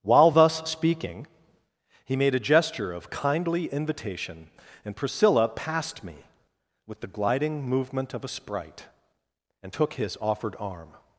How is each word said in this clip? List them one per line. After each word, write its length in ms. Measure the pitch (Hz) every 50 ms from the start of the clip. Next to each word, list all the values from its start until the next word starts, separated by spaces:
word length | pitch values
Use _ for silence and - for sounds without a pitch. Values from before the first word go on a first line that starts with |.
| _
While 280 | 98 117 135 156 170
thus 400 | 139 160 160 160 160 - - -
speaking, 560 | - - - 165 165 160 - 87 85 95 151 _ _ _ _ _ _ _ _ _ _ _ _ _ _ _ _
he 100 | - 131
made 180 | 131 139 139 127
a 60 | 127
gesture 520 | 107 113 151 160 160 - - - 104 92
of 180 | 87 87 - -
kindly 560 | - - - 143 143 165 175 170 165 175 175
invitation, 840 | - - 143 156 151 156 - - 110 92 85 - - 82 82 82 80 _ - - - - - _
and 120 | 104 101
Priscilla 540 | - 139 131 - - 208 214 156 117 113 113
passed 520 | - - - 160 160 165 151 - - -
me, 220 | - 85 76 - - _ _ _ _ _ _ _ _ _ _ _ _
with 160 | - 107 _
the 60 | - 98
gliding 540 | 90 110 104 104 123 135 147 156 156 147 139
movement 500 | 127 127 131 131 131 - 131 135 - -
of 100 | 113 117
a 40 | 127
sprite, 580 | - - _ - 104 95 82 80 - - - - _ _ _ _ _ _ _ _ _ _ _ _ _ _
and 120 | - 95
took 240 | - - 160 - -
his 220 | - 117 95 - -
offered 360 | 107 107 107 - - 107 92 -
arm. 320 | 104 98 92 85 82 78 76 - _ _ _